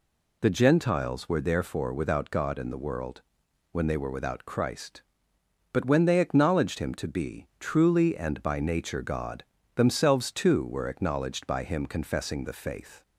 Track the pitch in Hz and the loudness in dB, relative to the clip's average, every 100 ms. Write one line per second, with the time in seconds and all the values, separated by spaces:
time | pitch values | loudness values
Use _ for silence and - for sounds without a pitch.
0 | _ _ _ _ 113 87 123 165 127 78 | _ _ _ _ 0 6 6 6 2 -2
1 | 64 65 - 80 73 85 87 82 64 67 | -2 -8 -2 -2 0 0 -2 -4 -4 -2
2 | 80 76 - - 71 71 62 65 71 62 | -2 -2 -2 -4 -2 -4 -6 -6 -6 -6
3 | 64 - _ _ _ _ _ 85 80 76 | -8 -12 _ _ _ _ _ -2 0 0
4 | 69 65 67 60 - - 73 - - - | -2 -4 -6 -8 -8 -4 -4 -6 -16 -18
5 | _ _ _ _ _ _ _ 127 120 147 | _ _ _ _ _ _ _ -2 2 4
6 | 170 175 175 143 147 180 104 - 71 64 | 6 4 4 4 6 4 0 -2 -6 -6
7 | 82 90 67 57 - _ - 156 165 170 | -6 -4 -6 -8 -18 _ -2 4 4 4
8 | 170 - 80 71 - 73 76 85 - 69 | 2 0 -4 -2 -2 -2 0 -2 -2 -6
9 | 62 65 58 60 - _ _ - 120 - | -4 -6 -6 -10 -18 _ _ 2 4 4
10 | 151 135 120 - 185 110 62 65 64 69 | 4 4 0 0 2 2 0 -4 -6 -2
11 | 87 71 65 - - 65 64 78 69 82 | -2 0 -4 -6 -4 -4 -2 -4 -2 -4
12 | 78 80 - 71 64 - - 55 - - | -4 -4 -4 -6 -8 -8 -10 -10 -14 -20
13 | _ | _